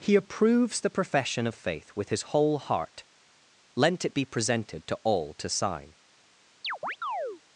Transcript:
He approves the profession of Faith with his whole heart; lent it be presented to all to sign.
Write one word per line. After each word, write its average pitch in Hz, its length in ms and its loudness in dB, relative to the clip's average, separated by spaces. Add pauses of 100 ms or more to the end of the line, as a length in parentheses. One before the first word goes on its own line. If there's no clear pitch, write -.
He 202 140 4
approves 226 640 4
the 196 80 0
profession 135 560 0
of 113 80 -2
Faith - 420 -6
with 101 140 -4
his - 240 -4
whole 151 240 4
heart; 98 460 -4 (720)
lent 170 300 2
it - 100 -4
be 135 120 0
presented 113 640 -4
to - 140 -4
all 82 360 0
to - 100 -8
sign. 78 480 -4 (1600)